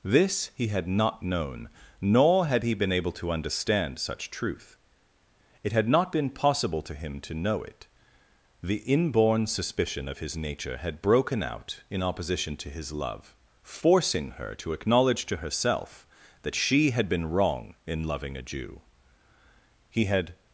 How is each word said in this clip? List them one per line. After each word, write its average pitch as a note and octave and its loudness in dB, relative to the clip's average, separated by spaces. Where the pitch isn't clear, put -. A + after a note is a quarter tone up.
This D#3 2
he A#2+ -2
had G2 -2
not G2+ 0
known, D2 -4
nor D3+ 4
had B2 0
he A#2 0
been G2 0
able F2+ 0
to E2+ -6
understand D#2 -2
such - -8
truth. - -8
It G2+ -2
had A2 4
not E3+ 2
been C#3+ 0
possible G#2+ 0
to - -8
him D2 -8
to - -10
know F2+ 0
it. - -16
The G2 -2
inborn A2+ 4
suspicion E2+ -4
of C2+ -8
his D#2 -6
nature C#2+ -6
had D#2 -6
broken A#2 4
out A#1 -8
in F#2+ -2
opposition E2+ -2
to - -10
his D2 -10
love, B1+ -6
forcing D#3+ 2
her A1 -8
to - -6
acknowledge A#2+ 2
to F2+ -4
herself - -4
that - -4
she C#3+ 2
had A2+ 0
been E2+ 0
wrong D#2 2
in D#2+ -2
loving C#2 -4
a B1+ -8
Jew. B1+ -10
He A2+ 2
had F#2 0